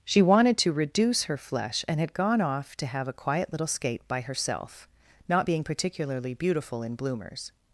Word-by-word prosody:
She 200 - +6
wanted 220 +5 +7
to 175 - +5
reduce 200 +11 +2
her 150 - -4
flesh, 120 -4 -3
and 165 -2 -1
had 165 -1 -1
gone 210 +5 +2
off 140 -6 -3
to 150 - -4
have 135 0 -5
a - - -5
quiet 155 +7 -2
little 160 0 -3
skate 130 -6 -3
by 125 0 -3
herself, 130 +1 -5 0.4
not 180 +1 +2
being 165 -3 0
particularly 150 -6 -4
beautiful 145 -5 -2
in 115 +1 -6
bloomers. 125 -5 -7
150 Hz, 185 wpm, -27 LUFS, 130-180 Hz, 0.4 s, wanted